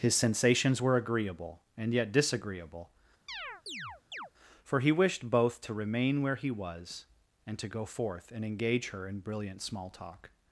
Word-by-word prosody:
His 120 -2 +5
sensations 120 +2 +5
were 130 0 +4
agreeable 95 -8 -2 0.2
and 115 +1 -3
yet 115 -4 +1
disagreeable, 95 - 0 1.7
for 140 - +1
he 145 +3 +5
wished 180 -6 +3
both 120 0 +3
to 115 - -7
remain 120 +7 +1
where 135 0 +1
he 135 +1 -3
was 85 -5 -9 0.4
and 110 0 -9
to 110 - -5
go 110 0 -6
forth 105 -2 -6
and 110 -2 -7
engage 115 +3 0
her 95 -2 -9
in 100 +1 -8
brilliant 100 -1 -7
small 95 -1 -7
talk. - - -16
115 Hz, 155 wpm, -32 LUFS, 100-125 Hz, 1.7 s, His